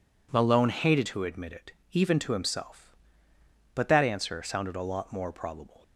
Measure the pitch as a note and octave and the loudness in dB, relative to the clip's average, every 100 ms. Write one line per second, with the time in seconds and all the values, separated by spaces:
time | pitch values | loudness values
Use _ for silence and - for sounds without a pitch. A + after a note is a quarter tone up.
0 | _ _ _ A#2+ A#2 A#2+ B2 - D#3+ D3+ | _ _ _ 2 6 6 4 2 2 2
1 | A2 G#2 F2+ F2+ E2+ - - _ _ F3 | 0 -4 -6 -6 -12 -14 -20 _ _ -2
2 | F3+ D#3+ - G#2+ F2+ - - - - _ | 2 2 0 -4 -4 -6 -10 -20 -20 _
3 | _ _ _ _ _ _ _ - A#2+ D3+ | _ _ _ _ _ _ _ -6 4 4
4 | C3+ G2 - E2+ - G2+ F#2+ F2+ F#2 F#2 | 4 -2 -8 -10 -6 -6 -4 -6 -4 -6
5 | - F#2+ F2+ - E2 D#2+ D2 - _ | -6 -8 -8 -8 -10 -10 -18 -20 _